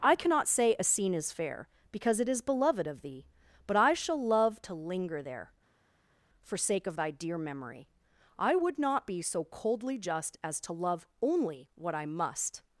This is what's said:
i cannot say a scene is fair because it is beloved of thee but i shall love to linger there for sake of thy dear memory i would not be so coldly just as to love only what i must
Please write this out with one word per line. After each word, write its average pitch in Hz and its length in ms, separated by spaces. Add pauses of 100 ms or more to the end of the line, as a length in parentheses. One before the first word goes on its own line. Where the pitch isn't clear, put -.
i - 120
cannot 320 320
say 233 320
a 190 40
scene 190 300
is 160 180
fair - 400 (220)
because 220 300
it 240 80
is 254 120
beloved 262 460
of 147 140
thee 135 260 (400)
but 202 100
i 254 160
shall 320 280
love 220 420
to 185 120
linger 165 460
there 127 320 (880)
for - 140
sake 196 300
of 165 120
thy 156 140
dear 165 260
memory 139 520 (500)
i 254 180
would 349 240
not 277 300
be 175 160
so 165 200
coldly 240 540
just 165 460
as 156 180
to 175 120
love 175 340 (120)
only 233 540
what 165 220
i 151 100
must 151 560 (180)